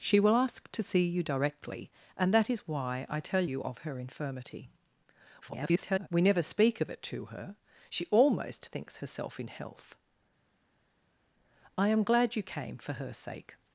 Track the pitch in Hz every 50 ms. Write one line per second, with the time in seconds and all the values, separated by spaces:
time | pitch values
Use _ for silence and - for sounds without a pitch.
0 | - - - 202 196 208 220 240 262 247 - - _ - - - 196 - - 180
1 | 180 175 175 180 165 - 143 131 139 147 - _ - - 101 104 - - _ -
2 | - - _ - 185 185 190 226 220 - 247 214 - - 151 143 131 127 123 127
3 | 135 - 147 151 - - - 190 185 160 131 131 - - 120 - - 160 135 127
4 | 127 131 - - 151 139 131 127 123 - - - 123 117 _ _ _ _ _ _
5 | _ _ _ _ - - - - - - - - 139 - 170 - - - 196 190
6 | 185 - 170 170 175 196 196 180 156 - - - 214 233 226 - 156 - - _
7 | - - - 120 107 95 113 95 107 170 208 _ _ _ _ - - - - -
8 | 175 _ - 214 269 294 226 - - - - - - - - 135 - - - -
9 | 143 131 - - - - - - 117 110 - - - - - - - - - _
10 | _ _ _ _ _ _ _ _ _ _ _ _ _ _ _ _ _ _ _ _
11 | _ _ _ _ _ _ _ _ _ _ _ _ _ - _ - 196 208 220 220
12 | 202 - 233 240 247 233 - 220 - - - 156 131 127 123 123 - - 123 107
13 | 139 120 113 - - - - - - - - _ _ _